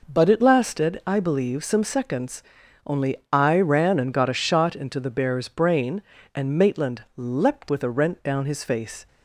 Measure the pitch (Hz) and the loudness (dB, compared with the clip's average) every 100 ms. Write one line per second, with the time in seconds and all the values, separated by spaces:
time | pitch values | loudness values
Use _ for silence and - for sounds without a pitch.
0 | - 151 165 220 254 262 226 - 156 180 | 0 4 4 6 6 6 2 -2 -2 -2
1 | - 202 175 139 123 135 - 214 214 269 | -2 -2 0 -2 -2 -6 0 0 0 -4
2 | 262 131 127 - _ _ - _ - 143 | -4 -6 -6 -12 _ _ -20 _ -6 -2
3 | 135 - _ 143 143 175 180 147 175 180 | -2 -4 _ 2 4 4 2 2 2 0
4 | 127 131 127 123 - 165 165 - 139 143 | 0 0 0 0 0 2 0 -2 -8 -6
5 | 127 117 131 127 123 - 170 160 123 202 | -6 -4 -2 -2 -6 -2 2 2 0 -6
6 | _ - - - 135 151 202 - 135 120 | _ -20 -12 -6 -2 2 2 2 -4 -4
7 | - - 120 127 240 294 - 143 127 120 | -14 -10 -6 0 0 -2 -6 -2 -2 0
8 | 156 175 143 139 139 143 - 117 107 - | -2 -2 -4 -4 -4 -6 -4 -6 -6 -14
9 | - _ | -20 _